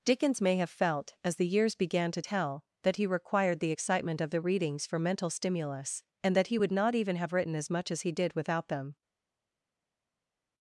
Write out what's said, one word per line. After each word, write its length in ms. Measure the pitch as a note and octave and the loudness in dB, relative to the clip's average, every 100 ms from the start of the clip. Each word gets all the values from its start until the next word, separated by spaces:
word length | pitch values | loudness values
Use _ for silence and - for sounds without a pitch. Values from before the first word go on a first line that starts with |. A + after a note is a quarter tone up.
Dickens 380 | - B3+ D4 B3 | 2 2 2 2
may 140 | F#3 | 2
have 140 | F#3 E3+ | 2 0
felt, 460 | - F3+ D3 - _ | 0 0 0 -6 _
as 120 | F3+ | -4
the 100 | E3 | 0
years 300 | F3 G3+ A3 | 2 2 2
began 360 | - F3 F3+ E3+ | 0 0 2 0
to 120 | E3+ | -4
tell, 420 | - G3+ D3+ C#3 _ _ | -4 -2 -2 -6 _ _
that 140 | F#3 F#3+ | -2 0
he 100 | G3+ | 0
required 520 | F3+ - G3+ F#3+ E3 | -2 0 2 2 2
the 140 | E3 | -2
excitement 500 | D#3 - F#3 E3 D#3+ | -2 0 0 0 -2
of 100 | D#3 | 0
the 120 | E3 | 0
readings 440 | F3 F#3+ D#3+ D3 - | 0 0 0 -2 -4
for 140 | E3 | 0
mental 300 | E3 G3 E3+ | 0 0 -2
stimulus, 760 | - F#3 F3 D3 C#3 C3+ - _ _ | -2 -2 -2 -2 -6 -8 -10 _ _
and 140 | F#3+ F#3 | 2 2
that 120 | F#3 | 2
he 100 | A#3 | 2
would 160 | G3 | 2
not 240 | F#3+ A3 A#3+ | 2 2 0
even 200 | G3 F3 | 0 -2
have 160 | E3+ | 0
written 220 | F3+ E3 | -2 0
as 160 | D#3 - | -4 -2
much 220 | E3+ - | -4 -2
as 100 | E3 | -4
he 80 | F3+ | -4
did 240 | D#3 F3+ | -2 -2
without 360 | D#3+ - E3 - | -2 -2 -4 -2
them. 260 | C#3+ C#3 C#3+ _ _ _ _ _ _ _ _ _ _ _ _ _ _ _ _ | -6 -6 -12 _ _ _ _ _ _ _ _ _ _ _ _ _ _ _ _